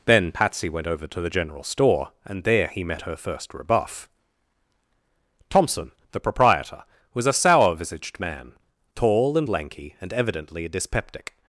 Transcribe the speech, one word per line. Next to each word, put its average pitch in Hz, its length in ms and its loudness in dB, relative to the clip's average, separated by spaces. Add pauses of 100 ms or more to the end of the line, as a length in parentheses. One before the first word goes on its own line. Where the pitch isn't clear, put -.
Then 98 260 6
Patsy - 380 -2
went 80 180 -6
over 78 200 -4
to 90 140 -8
the 85 80 -4
general 78 340 -4
store, 101 480 2 (140)
and 98 180 -10
there 110 240 2
he 92 160 -8
met 82 200 -6
her 80 120 -8
first - 380 -10
rebuff. - 540 -2 (1400)
Thompson, 131 420 0 (200)
the - 80 -6
proprietor, 104 640 2 (300)
was 123 140 -2
a 139 60 2
sour 131 420 6
visaged 82 440 -10
man, 71 340 -8 (420)
tall 120 420 2
and 151 120 0
lanky 76 540 -6
and 92 120 -10
evidently 85 520 -4
a 82 40 -8
dyspeptic. - 680 -6 (180)